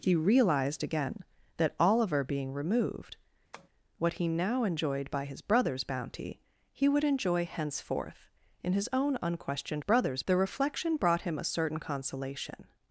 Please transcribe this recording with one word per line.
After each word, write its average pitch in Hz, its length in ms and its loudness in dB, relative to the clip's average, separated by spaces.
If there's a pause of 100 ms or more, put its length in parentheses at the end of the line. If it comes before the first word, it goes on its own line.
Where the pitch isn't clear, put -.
He 185 140 4
realized 160 680 4
again 143 400 -4 (340)
that - 220 0
Oliver 185 440 2
being 135 300 -4
removed, 170 640 -2 (840)
what 170 140 2
he 170 140 0
now 190 360 0
enjoyed 147 460 -2
by 139 160 -2
his 139 160 -10
brother's 196 420 0
bounty - 580 -6 (320)
he 277 160 2
would 285 140 4
enjoy 185 420 2
henceforth - 840 -6 (360)
in 180 100 2
his 196 180 2
own 269 300 2
unquestioned 151 640 -4
brother's. 185 480 2
The 185 80 4
reflection 285 600 0
brought 170 260 2
him 160 160 -2
a 127 60 -6
certain 156 360 -2
consolation. 135 880 -8 (220)